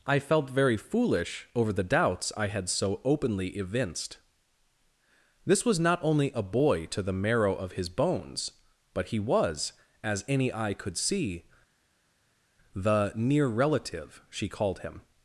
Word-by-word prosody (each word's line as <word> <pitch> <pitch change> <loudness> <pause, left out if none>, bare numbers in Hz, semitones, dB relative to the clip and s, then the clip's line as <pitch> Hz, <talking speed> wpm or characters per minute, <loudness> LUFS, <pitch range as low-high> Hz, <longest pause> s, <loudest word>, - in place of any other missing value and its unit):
I 140 +1 +4
felt 140 +1 +2
very 130 -3 +3
foolish 230 - -1
over 115 -3 +2
the 100 0 -1
doubts 90 0 +2
I 105 -1 -1
had 100 -3 -4
so 100 +1 0
openly 130 -9 0
evinced. 100 -1 -4 1.3
This 195 +3 +5
was 230 -7 +3
not 170 +1 +4
only 145 -2 +2
a 115 -4 -3
boy 95 - +2
to 105 - -4
the 95 +1 -3
marrow 105 +1 +2
of 95 -1 -8
his 90 -2 -4
bones, 70 -6 -2 0.3
but 90 -1 -3
he 110 - -2
was, 80 -6 +1 0.3
as 105 -2 -3
any 135 -3 +2
eye 110 -2 -3
could 100 -2 -9
see, 95 - -1 1.2
the 105 0 +2
near 140 +5 +3
relative 135 +6 -1
she - - -4
called - - -2
him. - - -12
110 Hz, 150 wpm, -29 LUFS, 95-140 Hz, 1.3 s, This